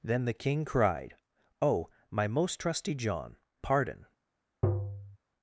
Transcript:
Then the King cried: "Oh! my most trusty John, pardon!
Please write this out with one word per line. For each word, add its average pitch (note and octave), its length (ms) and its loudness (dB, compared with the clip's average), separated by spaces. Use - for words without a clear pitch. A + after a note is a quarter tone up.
Then B2 220 0
the A#2+ 80 0
King D3 320 -2
cried: F#2 500 2
"Oh! G#2+ 300 2
my G#2 180 0
most D3 320 0
trusty D#3 360 -2
John, F#2 420 -4
pardon! - 460 0